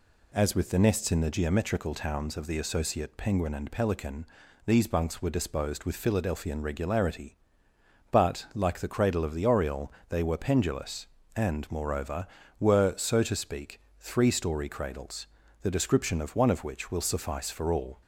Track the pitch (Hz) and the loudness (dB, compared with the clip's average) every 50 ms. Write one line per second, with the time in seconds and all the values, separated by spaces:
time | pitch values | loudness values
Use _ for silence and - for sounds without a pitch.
0 | _ _ _ _ _ _ - 104 104 95 - 95 85 - - 90 98 110 101 - | _ _ _ _ _ _ 2 2 2 4 4 0 0 2 4 6 6 6 4 2
1 | - - 92 82 82 80 76 - 87 80 92 110 107 - - 85 - 80 73 - | 0 0 2 2 2 2 0 0 2 2 2 2 2 0 -4 -2 -2 -4 -6 -4
2 | - 80 73 73 76 78 - 87 76 78 82 78 73 - - 85 80 - - 78 | -4 -4 -4 -4 -4 -6 -6 -8 -6 -4 -4 -4 -4 -2 -2 -2 -2 -2 -4 -6
3 | 76 - _ - - 110 101 92 85 76 73 71 73 73 - - 117 107 92 - | -8 -8 _ -4 -2 0 0 0 0 -2 -4 -6 -6 -8 -2 -2 0 0 0 -2
4 | - 71 69 73 82 - - - - - _ _ _ - 113 120 104 - - 85 | -4 -8 -8 -10 -12 -14 -18 -20 -20 -20 _ _ _ 4 4 4 4 4 2 0
5 | 82 80 - - - 85 76 87 - - - 76 73 73 73 - - 90 - - | 0 0 -4 -4 -4 -2 -2 -2 -4 -2 -2 -2 -2 -2 -4 -4 -4 -4 -4 0
6 | - 117 104 92 85 95 82 - - 82 71 76 76 76 73 73 85 85 110 113 | 0 0 0 2 0 -2 -4 -4 -4 -6 -6 -4 -4 -6 -4 -4 -2 0 2 2
7 | 98 82 - - 71 71 _ _ _ _ _ _ _ _ _ _ _ _ _ _ | 2 0 0 -6 -14 -16 _ _ _ _ _ _ _ _ _ _ _ _ _ _
8 | _ _ - 113 92 87 - - - - - 107 98 90 87 - - 92 - - | _ _ 6 6 6 6 2 -4 -12 -10 -2 0 0 0 0 -2 -8 -6 2 2
9 | 104 98 85 85 80 76 76 82 92 120 123 107 82 73 69 69 76 - - - | 4 4 4 2 0 0 -2 0 2 4 4 4 4 0 -2 -4 -8 -10 -12 -20
10 | - _ - 85 85 80 82 - - - 139 131 98 85 67 67 - - - - | -10 _ -2 0 0 0 0 -2 0 2 2 2 2 2 -2 -6 -8 -10 -12 -14
11 | - _ _ _ _ _ - 110 113 95 76 73 71 - 80 78 76 73 71 71 | -14 _ _ _ _ _ -4 -2 -2 0 0 -2 -6 -6 -6 -4 -2 -2 -2 -4
12 | 67 69 71 85 92 - - - - - _ _ 101 107 104 101 98 92 - - | -4 -4 -6 -8 -8 -10 -14 -20 -20 -20 _ _ 4 6 6 6 6 4 2 -2
13 | - - 117 113 113 - 104 - - - 73 71 71 - - _ _ _ _ _ | -4 0 2 2 2 2 -2 -6 -4 -8 -10 -10 -10 -12 -18 _ _ _ _ _
14 | - - - 123 123 123 110 - - 87 78 76 73 69 - - 69 67 67 69 | -16 -4 2 4 4 4 4 2 -2 -2 -2 -2 -4 -6 -6 -8 -8 -8 -8 -12
15 | 67 - - - - _ _ _ _ _ _ _ - 101 90 87 - - 135 131 | -14 -12 -14 -14 -14 _ _ _ _ _ _ _ -4 -2 -2 0 2 2 2 2
16 | - - 95 80 76 76 - 107 127 127 87 - - 73 65 - - - - 85 | 2 0 -2 -2 -2 -2 0 2 4 4 4 2 -2 -10 -10 -10 -8 -6 -4 -4
17 | - - - 92 - - 73 67 - - - - 80 82 85 73 65 65 67 - | -2 -2 -4 -4 -4 -4 -6 -6 -6 -10 -6 -2 0 0 0 0 -2 -6 -14 -16
18 | _ | _